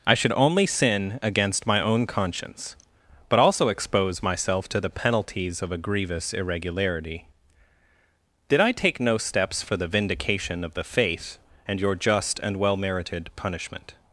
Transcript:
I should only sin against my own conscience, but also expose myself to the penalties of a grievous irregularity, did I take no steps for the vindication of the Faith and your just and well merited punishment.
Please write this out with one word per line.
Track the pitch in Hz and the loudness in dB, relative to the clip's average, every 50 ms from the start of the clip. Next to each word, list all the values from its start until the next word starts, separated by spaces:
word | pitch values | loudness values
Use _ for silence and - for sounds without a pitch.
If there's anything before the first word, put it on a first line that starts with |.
| _ | _
I | - 117 | 4 4
should | - - 123 - | 4 4 2 4
only | - 135 151 170 196 196 | 4 4 4 6 2 0
sin | - - - 143 120 104 101 98 95 104 131 | 0 2 2 2 4 4 2 0 -4 -4 -2
against | - 107 95 104 101 101 101 - - | -4 0 2 2 2 2 0 -2 0
my | 117 104 104 | 2 2 2
own | 82 107 113 117 120 | 2 2 2 2 0
conscience, | - - 110 98 90 - - - - - - - - - - _ _ _ _ _ _ - - - _ | 0 -2 -2 -2 -2 -4 -6 -10 -12 -14 -14 -14 -14 -14 -18 _ _ _ _ _ _ -20 -20 -2 _
but | 117 113 | 6 6
also | 135 185 190 - 165 117 | 6 6 6 4 2 0
expose | 98 - - - - 101 95 95 90 - - | 0 -2 -4 0 2 2 2 2 -2 -2 -2
myself | 92 90 - - - 95 95 95 - | -2 0 0 0 0 0 -2 -2 -2
to | - 104 | -4 -2
the | 95 95 | -2 -2
penalties | - - - 120 120 110 98 - - 101 92 90 87 - | -6 -6 -4 -2 -2 -2 -2 -4 -6 -4 -4 -4 -4 -6
of | 98 87 | -6 -6
a | 90 | -6
grievous | 85 82 104 101 101 98 87 87 82 - - - | -6 -4 -4 -4 -4 -4 -4 -6 -6 -6 -6 -6
irregularity, | 104 95 90 87 85 85 87 85 95 98 92 87 82 80 82 80 82 - - _ _ _ _ _ _ _ _ _ _ _ _ _ _ _ _ _ _ _ _ _ _ _ _ | -6 -4 -4 -4 -4 -4 -4 -2 -2 -2 -2 -2 -4 -6 -8 -10 -12 -14 -18 _ _ _ _ _ _ _ _ _ _ _ _ _ _ _ _ _ _ _ _ _ _ _ _
did | 143 151 | 4 4
I | 202 240 247 | 6 4 2
take | - - 180 - - | 2 0 0 2 2
no | 123 120 113 | 2 2 2
steps | 110 - - - 101 95 - - - | 2 0 0 2 2 2 2 -2 -8
for | - - 110 | -4 -4 -2
the | 87 - | -2 -2
vindication | 87 90 104 104 95 92 82 - - 104 95 - - 87 87 87 | 0 0 0 0 0 -2 -2 0 -2 -2 -2 -2 -6 -6 -6 -6
of | 82 - | -6 -6
the | 90 85 | -8 -10
Faith | - - 123 120 90 82 - - - - - _ _ - _ _ | -2 0 2 2 2 -2 -6 -8 -16 -16 -18 _ _ -20 _ _
and | - 101 92 | -4 -2 0
your | 98 98 95 | 0 0 0
just | 87 - 110 107 101 - - - - | 2 2 2 2 2 2 -2 -6 -4
and | - 104 98 | -4 -4 -2
well | 95 101 101 98 | 0 2 0 2
merited | 95 98 95 95 92 85 - - 85 85 - - | 0 -2 -2 -2 -4 -4 -4 -8 -8 -8 -10 -12
punishment. | - - 98 90 82 - - - - - - - _ _ _ | -6 -6 -6 -6 -6 -8 -10 -12 -14 -14 -16 -20 _ _ _